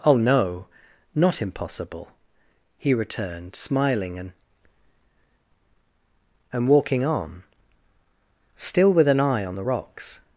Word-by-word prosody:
"Oh, 145 Hz, -4 st, +6 dB
no, 115 Hz, -7 st, +1 dB, 0.5 s
not 175 Hz, -4 st, +2 dB
impossible," 95 Hz, -3 st, -9 dB, 0.6 s
he 135 Hz, -2 st, +1 dB
returned, 95 Hz, -5 st, -6 dB
smiling 130 Hz, -10 st, -1 dB
and 90 Hz, 0 st, -12 dB, 2.2 s
and 125 Hz, 0 st, -2 dB
walking 135 Hz, -2 st, +4 dB
on, 115 Hz, -, -4 dB, 1.1 s
still 190 Hz, +2 st, +5 dB
with 160 Hz, -5 st, +5 dB
an 140 Hz, -1 st, +4 dB
eye 135 Hz, -7 st, +1 dB
on 90 Hz, 0 st, -8 dB
the 95 Hz, -, -7 dB
rocks. 125 Hz, +2 st, -6 dB
125 Hz, 105 wpm, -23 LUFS, 95-140 Hz, 2.2 s, Oh